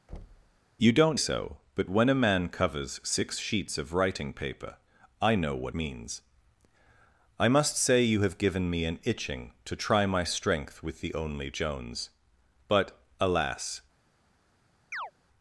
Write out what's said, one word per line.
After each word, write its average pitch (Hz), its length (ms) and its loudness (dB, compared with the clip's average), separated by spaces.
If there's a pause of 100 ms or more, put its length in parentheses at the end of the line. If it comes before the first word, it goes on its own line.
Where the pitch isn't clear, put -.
(800)
You 113 100 8
don't 156 280 4
so, - 440 -4 (180)
but 95 140 -2
when 110 180 4
a 135 60 4
man 98 340 2
covers 73 560 -4
six - 340 -4
sheets - 380 -4
of 76 160 -6
writing 90 400 0
paper - 440 -8 (440)
I 110 160 4
know 76 180 0
what 64 200 -6
means. 65 480 -8 (1160)
I 104 100 4
must 143 280 2
say 123 240 4
you 110 220 4
have 98 220 0
given 90 260 2
me 85 160 0
an 82 180 -4
itching 64 480 -4 (140)
to - 100 -6
try 104 300 2
my 92 180 2
strength - 580 -4
with 80 200 -8
the 85 100 -4
only 73 380 -4
Jones; 67 580 -6 (580)
but, 101 320 2 (220)
alas! 82 640 0 (1600)